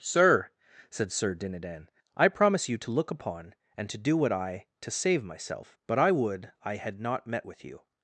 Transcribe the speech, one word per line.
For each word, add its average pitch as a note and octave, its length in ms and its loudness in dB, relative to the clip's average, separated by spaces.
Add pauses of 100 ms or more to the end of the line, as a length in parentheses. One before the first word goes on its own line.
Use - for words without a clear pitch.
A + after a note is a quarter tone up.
Sir, E3+ 460 6 (400)
said G2 220 -4
Sir G2 240 0
Dinadan, F2 520 -8 (300)
I E3+ 100 6
promise G3+ 400 2
you A#2 120 -2
to - 120 -6
look C#3 200 0
upon F2+ 420 -8 (240)
and G#2 140 -6
to A2 80 -10
do C#3+ 180 2
what C#3 140 4
I F#2 340 -4 (160)
to - 80 -10
save F3 340 0
myself, - 600 -10
but A2+ 140 0
I F3 120 6
would G#2+ 400 0 (120)
I G#2 140 -4
had G2+ 220 -8
not A#2+ 280 -4
met A2+ 180 -4
with - 220 -16
you. C2 160 -14 (220)